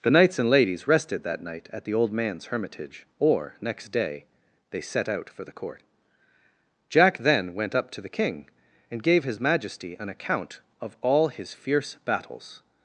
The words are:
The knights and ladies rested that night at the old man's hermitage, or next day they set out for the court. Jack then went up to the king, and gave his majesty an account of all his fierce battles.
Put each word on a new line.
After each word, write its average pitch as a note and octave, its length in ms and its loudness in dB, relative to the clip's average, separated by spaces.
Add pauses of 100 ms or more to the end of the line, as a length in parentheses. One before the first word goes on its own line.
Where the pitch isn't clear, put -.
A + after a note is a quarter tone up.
The A2+ 80 4
knights F3 300 6
and A#2 100 2
ladies G#2+ 380 4
rested D3 360 2
that E2 180 -4
night E2 320 -12
at A2 100 -8
the G#2 100 -4
old A2+ 180 2
man's G#2+ 340 -4
hermitage, F#2 600 -8 (120)
or A2 420 2
next A2 280 -8
day F2 380 -4 (440)
they F#2 100 -6
set - 280 -4
out G2+ 200 -6
for - 160 -14
the - 80 -16
court. - 300 -12 (1040)
Jack F3+ 300 6
then A#2 360 2
went G#2 200 -4
up B2+ 180 -2
to - 80 -12
the G2 80 -12
king, F#2 400 -4 (420)
and A#2 120 -8
gave E3 220 4
his A2+ 160 -4
majesty G#2+ 580 -2
an G2+ 120 -8
account F#2+ 500 -6 (220)
of A2 200 -10
all D3 280 4
his - 240 -10
fierce C#3 420 -2 (100)
battles. - 560 -4 (220)